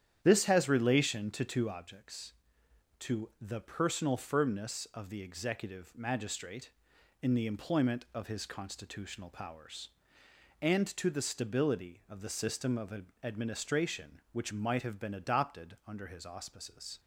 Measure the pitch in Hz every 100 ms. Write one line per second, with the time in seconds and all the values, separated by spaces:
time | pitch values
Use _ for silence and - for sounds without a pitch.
0 | _ _ 160 208 - 185 135 135 120 139
1 | 143 110 104 - 123 127 113 90 - 95
2 | - - - _ _ _ _ _ _ _
3 | - 113 113 _ 104 113 - - 165 -
4 | 151 123 - 143 143 98 110 - - 113
5 | 95 104 92 85 117 110 101 92 87 -
6 | 117 127 104 - 90 110 - _ _ _
7 | _ _ 131 123 113 104 - 165 123 120
8 | - 117 107 107 - - 98 - 101 -
9 | 95 - 90 - 92 80 78 - - _
10 | _ - - - - _ 151 190 196 -
11 | 180 147 - - 117 120 151 101 90 85
12 | _ 104 107 - 110 - 127 120 101 107
13 | 90 _ 120 107 117 104 - 147 165 -
14 | 76 - _ 117 113 104 110 123 120 101
15 | 107 98 87 123 143 90 85 98 - 104
16 | 95 90 87 87 - - - 95 - -